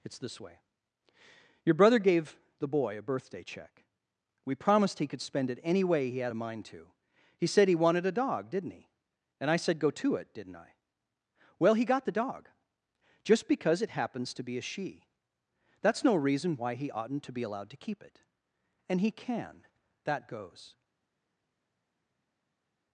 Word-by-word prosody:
It's -, -, -13 dB
this -, -, -10 dB
way: -, -, -18 dB, 1.1 s
Your 165 Hz, -, +5 dB
brother 215 Hz, +7 st, +9 dB
gave 170 Hz, -7 st, +2 dB, 0.2 s
the 150 Hz, -, -3 dB
boy 140 Hz, -8 st, -1 dB
a 105 Hz, -, -13 dB
birthday 130 Hz, +3 st, -6 dB
check. -, -, -15 dB, 0.6 s
We 135 Hz, -, -3 dB
promised 205 Hz, +4 st, +3 dB
he 155 Hz, -, -1 dB
could 140 Hz, -2 st, -10 dB
spend 135 Hz, -3 st, -3 dB
it 125 Hz, -, -6 dB
any 175 Hz, +4 st, +2 dB
way 160 Hz, -8 st, +2 dB
he 125 Hz, +2 st, -5 dB
had 125 Hz, -1 st, -3 dB
a -, -, -9 dB
mind 115 Hz, -2 st, -8 dB
to. -, -, -19 dB, 0.5 s
He 170 Hz, -, 0 dB
said 200 Hz, +3 st, +6 dB
he 180 Hz, -, +6 dB
wanted 170 Hz, +2 st, +3 dB
a 190 Hz, -, +1 dB
dog, 260 Hz, +3 st, -2 dB
didn't 195 Hz, 0 st, -5 dB
he? -, -, -24 dB, 0.5 s
And 145 Hz, +3 st, 0 dB
I 165 Hz, -, +5 dB
said, 170 Hz, -1 st, -1 dB
'Go 150 Hz, -1 st, +2 dB
to 280 Hz, -, -1 dB
it!' -, -, -9 dB
didn't -, -, -14 dB
I? -, -, -22 dB, 0.8 s
Well, 215 Hz, -, +7 dB
he 225 Hz, +2 st, +3 dB
got 260 Hz, +2 st, +1 dB
the -, -, -2 dB
dog. 230 Hz, +5 st, -4 dB, 0.8 s
Just 220 Hz, +7 st, +4 dB
because 175 Hz, -, +2 dB
it 220 Hz, -, -1 dB
happens 125 Hz, 0 st, -5 dB
to 130 Hz, -, -10 dB
be 125 Hz, 0 st, -7 dB
a -, -, -5 dB
she, 190 Hz, +6 st, -9 dB, 0.7 s
that's 315 Hz, -, +2 dB
no 250 Hz, -7 st, +6 dB
reason 140 Hz, +2 st, +1 dB
why 120 Hz, -2 st, -4 dB
he 140 Hz, +2 st, -7 dB
oughtn't 140 Hz, +6 st, -6 dB
to 130 Hz, -, -14 dB
be 120 Hz, -1 st, -5 dB
allowed 100 Hz, -3 st, -8 dB
to 140 Hz, -, -17 dB
keep 210 Hz, -, -9 dB
it. -, -, -25 dB, 0.7 s
And 185 Hz, -1 st, 0 dB
he 220 Hz, +2 st, +2 dB
can. 240 Hz, +2 st, -8 dB, 0.4 s
That -, -, -3 dB
goes." -, -, -15 dB
165 Hz, 185 wpm, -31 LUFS, 130-200 Hz, 1.1 s, brother